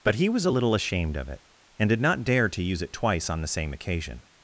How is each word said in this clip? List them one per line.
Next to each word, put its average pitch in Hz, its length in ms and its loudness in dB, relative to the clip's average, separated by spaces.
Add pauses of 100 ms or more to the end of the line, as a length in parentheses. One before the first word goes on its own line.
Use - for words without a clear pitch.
But 107 120 2
he 175 140 2
was 226 160 0
a - 60 4
little 123 240 4
ashamed 87 420 0
of 65 120 -6
it, 67 140 -12 (360)
and 107 120 2
did 113 100 4
not 143 240 2
dare 123 240 2
to 92 160 -4
use 90 180 -2
it - 100 -6
twice 98 380 -2
on 82 120 -2
the 78 60 -4
same 78 260 -4
occasion. 73 480 -6 (220)